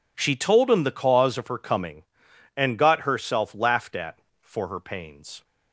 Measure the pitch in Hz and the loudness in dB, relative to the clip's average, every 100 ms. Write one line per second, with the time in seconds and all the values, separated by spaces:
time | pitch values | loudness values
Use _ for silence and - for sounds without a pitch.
0 | _ - - 131 - 220 262 214 135 - | _ -6 -4 -2 4 4 4 2 0 0
1 | 131 123 131 123 - 123 - 107 87 76 | 2 4 2 -2 -8 -10 -2 -4 -4 -12
2 | _ _ _ _ _ - 135 107 151 156 | _ _ _ _ _ -4 -2 4 4 4
3 | 143 120 - 120 104 101 117 120 - 90 | 0 -4 -2 -2 -2 -2 0 0 -4 -10
4 | 80 - _ _ _ 113 90 92 - 98 | -10 -14 _ _ _ -8 -8 -8 -10 -12
5 | 80 71 76 - _ _ _ | -12 -18 -20 -20 _ _ _